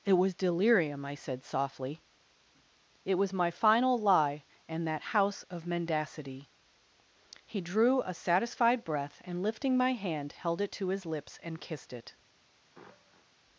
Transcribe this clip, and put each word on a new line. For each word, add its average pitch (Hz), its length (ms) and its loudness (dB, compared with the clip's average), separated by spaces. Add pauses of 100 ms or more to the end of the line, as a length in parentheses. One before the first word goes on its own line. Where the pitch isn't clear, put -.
"It 196 100 2
was 185 200 2
delirium," 170 720 2
I 143 100 -8
said 131 280 -6
softly. 139 580 -4 (1040)
It 190 100 2
was 185 180 0
my 180 180 2
final 240 460 4
lie 156 480 4 (220)
and 160 200 -2
that 156 140 -2
house 202 420 0
of 165 240 -10
mendacity. 151 840 -4 (960)
He 202 160 -4
drew 226 400 2
a 180 120 -4
satisfied 226 680 2
breath, 147 420 -4
and 180 180 -4
lifting 240 320 0
my 254 180 2
hand, 160 380 -4
held 170 300 -4
it 202 120 -2
to 190 140 -4
his 185 180 -2
lips 160 380 -6
and 160 160 -6
kissed - 320 -10
it. 120 240 -12 (1400)